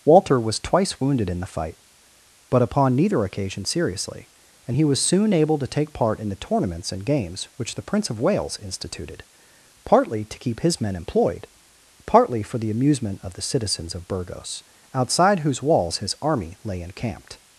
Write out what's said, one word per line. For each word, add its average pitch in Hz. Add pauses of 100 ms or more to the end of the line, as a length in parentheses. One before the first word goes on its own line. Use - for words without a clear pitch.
Walter 151
was 110
twice -
wounded 131
in 87
the 90
fight, 80 (720)
but 127
upon 131
neither 160
occasion 98
seriously, - (380)
and 120
he 151
was 139
soon 202
able 156
to 135
take 151
part 110
in 107
the 95
tournaments 95
and 92
games 95
which -
the -
Prince -
of 110
Wales 127
instituted 85 (600)
partly 120
to -
keep 117
his 165
men 101
employed, - (560)
partly 123
for 117
the 110
amusement 120
of 98
the -
citizens 92
of 87
Burgos, - (320)
outside 170
whose 143
walls 127
his -
army 107
lay 92
encamped. 87 (180)